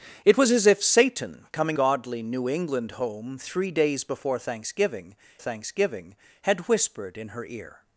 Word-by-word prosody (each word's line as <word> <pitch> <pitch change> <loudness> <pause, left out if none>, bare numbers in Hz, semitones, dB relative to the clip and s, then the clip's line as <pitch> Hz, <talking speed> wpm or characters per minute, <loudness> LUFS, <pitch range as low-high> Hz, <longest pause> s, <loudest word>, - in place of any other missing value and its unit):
It 415 - +8
was 275 -4 +5
as 240 -3 +4
if 205 -1 +6
Satan, 240 +2 +4
coming 155 0 -2
godly 130 -4 -1
new 125 +2 -5
England 135 - -4
home 125 +2 -7
three 185 +7 -5
days 150 -5 +1
before 135 -2 -5
Thanksgiving 110 - -4 0.2
Thanksgiving, 110 - -5 0.3
had 195 -3 -1
whispered 215 - 0
in 110 0 -11
her 115 +3 -11
ear. 115 -3 -14
135 Hz, 150 wpm, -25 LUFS, 115-195 Hz, 0.3 s, It